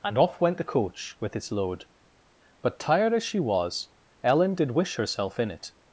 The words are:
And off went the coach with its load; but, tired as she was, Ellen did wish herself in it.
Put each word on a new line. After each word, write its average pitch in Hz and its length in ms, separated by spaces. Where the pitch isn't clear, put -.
And 107 140
off 170 240
went 175 180
the 165 60
coach - 560
with 107 160
its - 160
load; 92 340
but, - 180
tired 208 340
as 226 100
she - 160
was, 95 500
Ellen 175 320
did 151 160
wish 160 240
herself 101 440
in 110 120
it. - 220